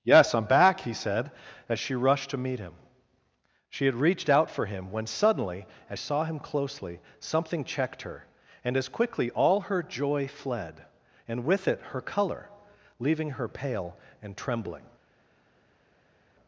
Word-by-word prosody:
"Yes, - - +9
I'm 115 -2 +2
back," 190 - +7
he 120 - -5
said, - - -2 0.4
as - - 0
she - - -3
rushed 135 +2 +2
to 140 - -3
meet 130 -1 -3
him. 90 -6 -11 1.0
She 140 - -2
had 135 -2 +3
reached 155 +6 +2
out 145 +3 +6
for - - -2
him 95 -2 -8
when 110 +1 -4
suddenly, 110 - +1 0.2
as - - -7
saw 150 +2 -1
him 160 -1 -4
closely, 140 -12 -5 0.2
something 160 -1 -2
checked 130 -2 -3
her, - - -11 0.4
and 125 +1 -1
as 130 -1 +1
quickly 230 - -1
all 200 +2 +4
her 190 -2 -1
joy 145 -1 -2
fled, 125 - -7 0.4
and 120 +2 -5
with 190 +3 +2
it - - +2
her 130 - -5
color, 205 0 -2 0.5
leaving 155 +3 0
her 130 -4 -4
pale 95 -12 -6 0.2
and 100 -1 -12
trembling. 115 -3 -5
135 Hz, 155 wpm, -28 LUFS, 115-160 Hz, 1.0 s, Yes